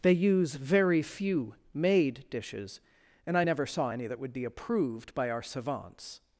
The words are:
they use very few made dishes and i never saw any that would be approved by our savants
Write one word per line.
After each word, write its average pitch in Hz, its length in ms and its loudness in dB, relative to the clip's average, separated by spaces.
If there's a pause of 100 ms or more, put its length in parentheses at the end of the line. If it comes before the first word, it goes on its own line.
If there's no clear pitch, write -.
they 185 120 6
use 180 420 4
very 165 480 4
few 165 520 -2 (180)
made 151 560 2
dishes 107 520 -8 (440)
and 175 120 0
i 175 60 4
never 151 240 2
saw 135 240 -2
any 120 200 -4
that 117 140 -8
would 131 120 -8
be 123 120 -6
approved 123 720 -2
by 127 160 -2
our 117 120 -4
savants 113 800 -8 (200)